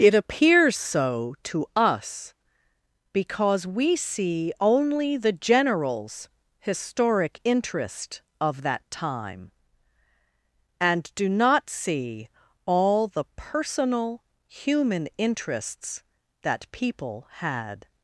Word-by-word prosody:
It 205 +1 +10
appears 305 - +7
so 125 -5 -1
to 160 -3 -3
us 225 0 +1 0.8
because 195 0 0
we 260 - +2
see 170 - -2
only 285 +7 +3
the 220 -3 +2
generals 165 - +1 0.3
historic 200 - 0
interest 245 0 -2 0.2
of 150 -3 -1
that 140 -2 -3
time 100 - -7 1.3
and 175 -3 +2
do 200 -1 0
not 245 +9 +4
see 120 - -5 0.3
all 200 +4 +3
the 150 -8 -4
personal 245 -6 -2 0.2
human 250 - -1
interests 225 +1 -4 0.4
that - - -3
people 140 - -6
had. 115 -11 -7
195 Hz, 95 wpm, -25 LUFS, 150-240 Hz, 1.3 s, It